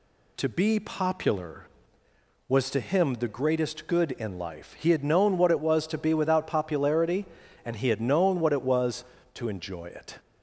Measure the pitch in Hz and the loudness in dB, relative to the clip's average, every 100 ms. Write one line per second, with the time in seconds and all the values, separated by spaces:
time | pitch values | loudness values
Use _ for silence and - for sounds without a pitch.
0 | _ _ _ - 131 - 214 214 214 - | _ _ _ -4 -4 0 2 2 -2 -4
1 | 185 185 135 101 85 76 - _ _ _ | -2 0 0 0 -4 -14 -20 _ _ _
2 | _ _ _ _ _ 135 - 135 110 190 | _ _ _ _ _ 2 2 -4 0 2
3 | 156 120 117 107 147 160 156 - - 170 | 2 0 -4 -2 0 0 -2 -6 -2 0
4 | 165 131 110 90 85 76 - - 160 160 | 0 -2 -6 -6 -8 -10 -18 -2 0 2
5 | 143 165 202 180 175 156 156 160 151 156 | 2 4 4 4 4 4 2 0 0 -2
6 | 160 156 151 160 156 156 - 147 143 160 | 0 2 2 0 2 -4 -2 0 2 2
7 | 170 185 202 - - - 120 113 123 107 | 0 -2 -6 -18 -20 -12 -10 -2 0 0
8 | 120 151 190 180 160 143 127 127 123 113 | 2 4 2 2 2 0 2 2 0 -4
9 | - - _ - 120 98 - 90 85 - | -14 -20 _ -8 -6 -6 -8 -10 -10 -14
10 | - - _ _ | -16 -18 _ _